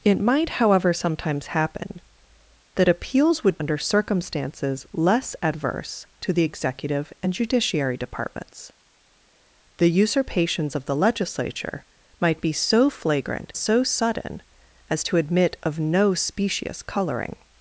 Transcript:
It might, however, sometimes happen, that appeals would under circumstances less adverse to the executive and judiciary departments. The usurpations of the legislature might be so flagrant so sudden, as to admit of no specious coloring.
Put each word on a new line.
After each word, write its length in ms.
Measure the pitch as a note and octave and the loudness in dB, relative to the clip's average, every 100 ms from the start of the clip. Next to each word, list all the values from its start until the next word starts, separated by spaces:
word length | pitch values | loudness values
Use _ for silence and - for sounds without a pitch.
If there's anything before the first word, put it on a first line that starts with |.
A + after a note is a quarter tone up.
It 160 | G3+ G3 | 4 4
might, 300 | G#3 C#4 D#4+ | 2 2 0
however, 440 | - A3+ F#3+ F3+ | 2 4 4 4
sometimes 540 | E3+ F3 D#3 D#3+ C#3+ - | 0 -2 -2 -2 -4 -2
happen, 540 | E3 D#3 - - F3 _ _ _ _ _ _ _ | -2 -2 -4 -12 -12 _ _ _ _ _ _ _
that 140 | - F3+ | 2 4
appeals 540 | F3 - C4 D#4 E4 | 4 2 2 4 4
would 160 | G#3 - | 2 0
under 160 | D3 D3+ | -4 -2
circumstances 1080 | - G#3 G#3 F#3+ - D3+ C#3 - C#3 C3+ - | 2 0 2 -2 -2 -4 -4 -4 -2 -2 -6
less 440 | - E3+ A#3 - - | 0 2 2 0 -4
adverse 680 | E3 D3+ C#3+ - - - - _ | -2 -2 -4 -4 -8 -14 -16 _
to 120 | - | -2
the 100 | E3+ | 0
executive 680 | D#3+ - C3+ - D3 C#3+ D3 - | 0 0 -4 -4 -4 -4 -4 -4
and 100 | F#3 | -4
judiciary 640 | F3+ A3+ B3+ - D#3 C3+ B2 | -2 0 0 0 0 -2 -2
departments. 760 | B2 - A#2 - - - - _ _ _ _ _ _ _ _ _ _ - | -6 -6 -8 -8 -14 -18 -20 _ _ _ _ _ _ _ _ _ _ 2
The 140 | F3 | 2
usurpations 840 | E3+ G#3+ C#4 C4 F#3 E3+ - D3+ | 4 2 2 0 0 0 0 -2
of 120 | C#3+ C3+ | -4 -2
the 100 | C#3+ | 2
legislature 880 | G3+ A#3 F3+ - B2 - - - _ _ _ _ | 2 0 -4 -4 -6 -6 -10 -12 _ _ _ _
might 220 | E3+ D#3+ | 0 2
be 120 | D#3+ | -2
so 360 | D3+ - A3 C#4 | -2 2 4 4
flagrant 640 | - D#3+ D3 - - - | 2 0 0 -2 -8 -8
so 300 | - - A3+ | -8 0 2
sudden, 580 | B3+ - A3+ A3+ - - _ _ _ _ _ | 2 0 -2 -2 -6 -12 _ _ _ _ _
as 140 | D#3 | -4
to 140 | - F3 | 0 0
admit 380 | D3+ F3 F3+ - | 2 2 2 0
of 160 | D#3+ D#3 | -6 -2
no 360 | D#3 F3 G#3 | 0 2 2
specious 680 | F3+ - - G3 - - - | 2 -4 -2 -4 -2 -6 -10
coloring. 540 | - G3+ F3+ B2 - - _ _ | -6 -4 -2 -4 -6 -10 _ _